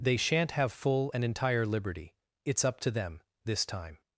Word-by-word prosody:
They 125 -1 +4
shan't 160 +7 +3
have 135 -7 +1
full 135 0 +1
and 125 -1 -1
entire 120 -1 +1
liberty. 105 -4 -4 0.3
It's 140 -1 +3
up 130 -1 0
to 130 - +1
them, 95 -8 -5 0.2
this 110 -4 +1
time." 80 -4 -9
120 Hz, 185 wpm, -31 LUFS, 105-135 Hz, 0.3 s, They